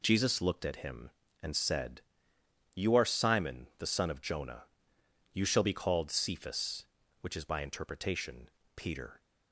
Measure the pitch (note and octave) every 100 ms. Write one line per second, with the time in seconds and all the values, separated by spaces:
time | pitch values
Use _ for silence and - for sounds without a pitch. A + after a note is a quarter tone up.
0 | - A2 B2+ - F2+ - D2 C#2 C#2+ A#1+
1 | A#1 _ _ _ D#2+ - - D2+ B1 B1+
2 | _ _ _ _ _ _ _ - G#2 A#2+
3 | A2+ - A2+ A2+ D2+ B1+ B1+ _ E2+ -
4 | F2 C#2+ - D#2 B1+ A#1+ - _ _ _
5 | _ _ _ F#2+ G2 A#2 G2+ F#2 - F2
6 | D#2+ - - E2+ - - - - - _
7 | _ _ - - D2 D#2 C#2+ - D#2+ D#2+
8 | - F2+ - B1 B1 _ _ - F2+ C#2
9 | A#1+ - _ _ _